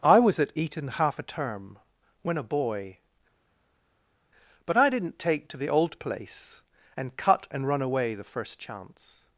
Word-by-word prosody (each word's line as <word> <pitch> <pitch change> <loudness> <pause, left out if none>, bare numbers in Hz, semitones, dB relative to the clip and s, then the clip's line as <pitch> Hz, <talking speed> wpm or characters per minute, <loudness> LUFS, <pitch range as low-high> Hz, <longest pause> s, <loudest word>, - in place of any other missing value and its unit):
"I 220 - +11
was 215 -8 +5
at 145 - +2
Eton 155 -2 -3
half 150 +3 +1
a - - -5
term 110 - -7 0.4
when 170 -1 -1
a - - -2
boy, 105 -11 -3 1.7
but 170 - 0
I 275 +2 +10
didn't 245 -11 -2
take 160 -3 0
to 145 - -10
the 140 +2 -3
old 160 +2 +3
place, - - -8 0.4
and 130 -1 -6
cut 190 +6 +4
and 135 -1 -4
run 140 0 +1
away 130 -3 0
the 100 - -12
first - - -7
chance." - - -14
145 Hz, 165 wpm, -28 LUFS, 130-165 Hz, 1.7 s, I